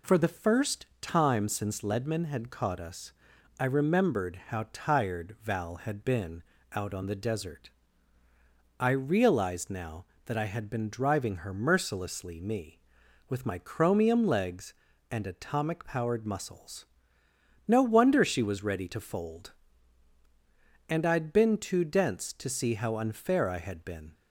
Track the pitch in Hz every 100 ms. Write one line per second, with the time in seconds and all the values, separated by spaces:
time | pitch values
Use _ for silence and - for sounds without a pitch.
0 | - 185 165 - 214 240 294 - - _
1 | - 170 147 117 104 - 104 107 104 110
2 | 139 160 165 139 120 - 107 90 82 -
3 | - _ _ - _ - 131 143 147 175
4 | 190 107 90 90 - 113 110 - - 147
5 | 98 87 85 104 110 95 85 85 - 101
6 | 131 123 85 82 - _ _ 104 101 95
7 | 98 101 113 110 98 73 - _ _ _
8 | _ _ _ _ _ _ _ _ 123 135
9 | 135 202 247 135 92 90 - 95 82 80
10 | - _ - 110 107 113 104 117 107 104
11 | 135 151 123 95 101 95 127 180 - 98
12 | 90 - 90 82 95 107 78 _ _ _
13 | _ _ _ 127 120 90 - - 165 202
14 | 220 233 214 110 92 90 - _ _ _
15 | _ 117 98 - - 147 151 165 - 131
16 | 120 117 107 98 - - - - - _
17 | _ _ _ _ _ _ - 240 254 220
18 | 254 277 185 - 104 98 104 95 90 110
19 | - 98 85 82 - - _ _ _ _
20 | _ _ _ _ _ _ _ _ - 160
21 | 165 165 156 208 226 214 - 180 160 190
22 | 165 90 - - 135 - 120 107 117 110
23 | 110 107 - 185 104 90 82 82 90 82
24 | 78 - _